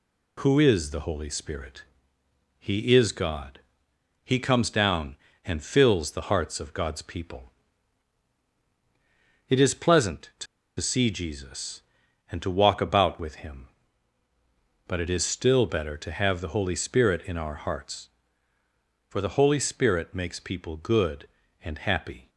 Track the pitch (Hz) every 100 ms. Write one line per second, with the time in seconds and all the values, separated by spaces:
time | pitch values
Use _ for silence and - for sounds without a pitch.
0 | _ _ _ - 135 139 151 98 71 78
1 | 80 76 76 - - 71 65 - - _
2 | _ _ _ _ _ _ - 101 123 127
3 | 107 - 85 76 73 - _ _ _ _
4 | _ _ - 127 123 123 110 107 101 85
5 | 73 69 _ _ - 78 - 143 131 92
6 | 76 - - 98 78 - - - 82 78
7 | - 92 80 67 67 _ _ _ _ _
8 | _ _ _ _ _ _ _ _ _ _
9 | _ _ _ _ _ 131 135 - - 165
10 | 104 71 - _ - _ _ - - 131
11 | 120 92 85 69 67 65 - - _ _
12 | _ _ _ 87 95 90 101 101 92 101
13 | 87 - 80 - 80 69 67 _ _ _
14 | _ _ _ _ _ _ _ _ - 87
15 | 85 90 - - 127 131 95 82 76 73
16 | - 80 101 92 90 107 92 87 - 127
17 | 117 85 - 85 78 71 - 73 - -
18 | - _ _ _ _ _ _ _ _ _
19 | _ 104 95 - 143 147 - - 120 87
20 | 80 95 87 - - 90 85 80 80 113
21 | 85 73 - _ _ _ 82 76 - 90
22 | - 65 _